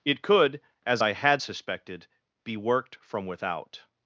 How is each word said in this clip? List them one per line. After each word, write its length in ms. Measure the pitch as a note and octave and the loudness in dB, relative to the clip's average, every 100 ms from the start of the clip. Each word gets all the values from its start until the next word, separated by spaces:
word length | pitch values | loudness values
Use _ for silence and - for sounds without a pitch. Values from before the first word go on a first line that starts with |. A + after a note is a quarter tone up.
It 180 | C#3+ C#3 | -2 -4
could, 380 | - G3+ C#3+ C#3+ _ _ | 2 4 4 0 _ _
as 180 | - A#2+ | -2 2
I 120 | G#2+ | 2
had 300 | G2 C#3+ C#3+ | 2 2 2
suspected, 680 | - G2 - F#2 - F2+ - _ _ _ | -2 -10 -8 -10 -10 -16 -16 _ _ _
be 120 | - A2 | -10 -6
worked 400 | G#2+ B2 A#2+ - | 0 0 -2 -20
from 280 | _ A2 | _ -8
without. 600 | F#2 F2 F#2+ E2 - - _ _ | -6 -6 -6 -6 -8 -20 _ _